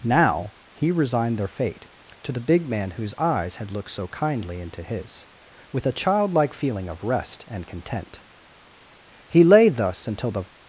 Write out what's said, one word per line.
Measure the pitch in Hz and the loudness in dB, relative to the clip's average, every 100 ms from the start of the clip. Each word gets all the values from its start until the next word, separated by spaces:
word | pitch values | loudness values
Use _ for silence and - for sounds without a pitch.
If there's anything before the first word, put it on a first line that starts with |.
Now | 117 127 151 78 92 - - | 2 4 4 2 -6 -14 -20
he | - 151 | -2 0
resigned | 175 135 123 117 113 | 2 0 0 0 -2
their | 98 | -4
fate | - 117 - - - - - | -2 -4 -4 -20 -20 -20 -12
to | - | -8
the | 123 | -6
big | 123 175 156 | 2 2 2
man | 110 95 | -4 -4
whose | 90 107 - | -6 -8 -2
eyes | 165 123 87 - | 0 0 -2 -6
had | 101 | -8
looked | 101 - | -8 -8
so | - 92 | -8 -8
kindly | - 151 135 85 87 | -4 -2 -2 -6 -8
into | 87 - | -8 -10
his, | 82 107 - - - - - - - | -8 -8 -6 -10 -10 -20 -20 -20 -8
with | 135 135 | -2 -2
a | |
childlike | - 185 202 202 170 147 | 0 0 2 2 2 0
feeling | - 139 104 90 | 0 -4 -2 -6
of | 82 | -6
rest | 107 123 - - - | -2 -2 -4 -12 -10
and | 101 82 | -10 -8
content. | 87 - 101 85 - - - - - - - - - - - - | -12 -8 -8 -8 -18 -20 -20 -20 -20 -20 -20 -20 -20 -20 -20 2
He | 170 | 6
lay | 170 208 226 | 10 10 8
thus | 117 95 92 - | 4 -2 -2 -6
until | 104 120 | -4 -2
the | 104 92 - | -4 -6 -14